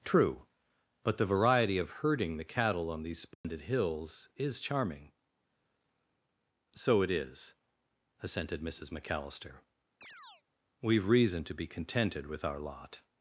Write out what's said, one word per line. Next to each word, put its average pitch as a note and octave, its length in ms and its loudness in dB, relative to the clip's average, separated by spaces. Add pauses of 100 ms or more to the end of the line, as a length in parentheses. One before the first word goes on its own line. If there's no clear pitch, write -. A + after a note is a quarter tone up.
"True, F2+ 440 4 (560)
but A2 160 0
the G#2+ 80 2
variety G#2 500 4
of F2+ 140 -2 (100)
herding A#2 360 0
the D#2 140 -8
cattle F#2+ 380 0
on D#2+ 140 -4
these E2 180 -6
splendid E2 400 -10
hills E2 720 -4
is C#3 240 -4
charming." G2 520 -4 (1600)
"So G#2+ 300 6
it F#2 80 2
is," C#2 420 -4 (680)
assented D#2+ 420 -4
Missus D#2 260 -8
McAllister; D2 680 -8 (1200)
"we've A2 240 4
reason G2+ 400 6
to D#2+ 100 -8
be E2 140 -6
contented E2 580 -2
with D#2 160 -8
our C#2+ 160 -4
lot. - 400 -10 (220)